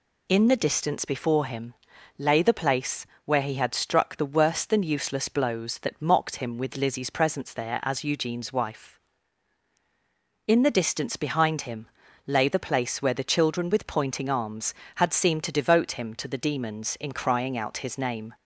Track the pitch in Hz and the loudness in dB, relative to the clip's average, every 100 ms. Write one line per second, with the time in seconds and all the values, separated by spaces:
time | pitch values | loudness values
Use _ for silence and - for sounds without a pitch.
0 | _ _ _ 190 226 254 151 - 147 147 | _ _ _ 4 6 4 2 0 -4 -4
1 | - 135 165 156 131 120 117 - _ - | -4 -2 2 2 0 -8 -10 -16 _ -20
2 | - - 147 151 175 226 160 127 - - | -20 -4 2 4 4 4 2 2 -2 -10
3 | - _ - 147 139 135 123 - - 165 | -12 _ 0 0 2 -2 -2 -2 2 2
4 | - - 143 151 156 160 - 214 170 143 | 2 -4 0 4 4 2 0 0 2 -2
5 | - 135 - 143 127 117 117 - - - | -2 -4 -2 -2 0 -2 -6 -6 -8 -4
6 | 160 175 - - 120 117 131 139 135 127 | 2 2 2 -8 -6 -4 -6 -2 -2 -2
7 | 127 - 160 - - - 113 120 131 135 | -8 0 0 0 -8 -8 -4 -4 -2 -4
8 | 147 143 120 120 113 127 110 - - _ | -4 -4 -4 -6 -4 -2 -4 -8 -20 _
9 | _ _ _ _ _ _ _ _ _ _ | _ _ _ _ _ _ _ _ _ _
10 | _ _ _ _ - 226 285 208 165 - | _ _ _ _ 2 4 4 2 0 -2
11 | 135 - 143 160 160 156 - 110 110 _ | -4 -4 -2 2 2 2 -6 -10 -12 _
12 | _ _ - 139 135 190 - 139 120 - | _ _ 0 2 4 2 0 0 0 -2
13 | 135 123 131 - 160 165 175 208 - 156 | 0 0 0 4 4 2 0 0 0 -2
14 | 135 - 139 135 107 107 - - - - | 0 -4 -2 -2 -2 -6 -8 -8 -16 0
15 | 180 - 180 156 156 143 131 170 - - | 0 2 2 2 0 0 4 4 4 -6
16 | 117 110 127 131 151 143 113 107 107 - | -8 -8 -8 -4 -2 -2 -4 -6 -8 -6
17 | 147 135 143 120 131 123 107 - 127 - | -8 -2 0 0 0 -4 -6 -6 -8 -4
18 | 131 113 110 - | -4 -4 -10 -14